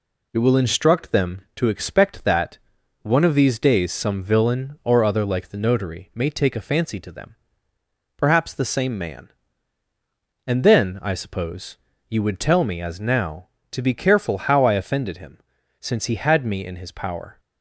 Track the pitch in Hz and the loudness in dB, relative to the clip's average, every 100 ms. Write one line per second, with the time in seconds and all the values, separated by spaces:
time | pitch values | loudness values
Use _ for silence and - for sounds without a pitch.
0 | _ _ _ 117 123 131 127 - 156 170 | _ _ _ 0 4 4 2 2 2 2
1 | - 104 87 95 _ - 117 101 - - | 2 0 0 -6 _ -2 -2 -2 0 2
2 | 196 - - 87 - - _ _ _ _ | 2 0 0 0 -2 -10 _ _ _ _
3 | 104 127 170 143 139 117 143 110 90 - | 0 2 4 4 2 4 2 2 0 -4
4 | 107 98 95 110 113 127 135 151 120 120 | -4 -4 0 2 2 -2 -6 -8 2 2
5 | 107 104 101 92 - 101 110 120 92 82 | 4 0 -2 -4 -4 -4 0 0 -2 -10
6 | 92 110 139 - 139 110 - 151 165 98 | -14 -6 -4 0 -2 -2 -4 -4 -2 -8
7 | 90 82 50 - _ _ _ _ _ _ | -12 -16 -18 -20 _ _ _ _ _ _
8 | _ _ 143 165 - - 127 - 131 110 | _ _ 2 2 0 -6 -4 -2 -2 -4
9 | 85 62 - _ _ _ _ _ _ _ | -8 -10 -20 _ _ _ _ _ _ _
10 | _ _ _ _ - 123 185 202 92 95 | _ _ _ _ -4 2 6 6 4 -4
11 | 104 92 - 98 85 90 - - _ _ | -6 -6 -6 -6 -6 -8 -14 -20 _ _
12 | _ 110 104 95 - 180 127 85 87 85 | _ -2 -2 -2 2 2 2 -4 -6 -6
13 | 110 127 87 78 - _ _ - 127 120 | -2 0 -2 -8 -18 _ _ -4 -4 0
14 | 185 202 - 98 - 143 127 110 - 143 | 2 2 2 -4 2 4 4 2 -2 -4
15 | 110 82 78 - _ _ _ _ - 117 | -4 -8 -14 -20 _ _ _ _ -6 -6
16 | - 110 147 160 120 98 92 87 90 - | -4 -2 2 2 0 -4 -6 -10 -12 -8
17 | 95 87 82 - _ _ | -8 -6 -10 -20 _ _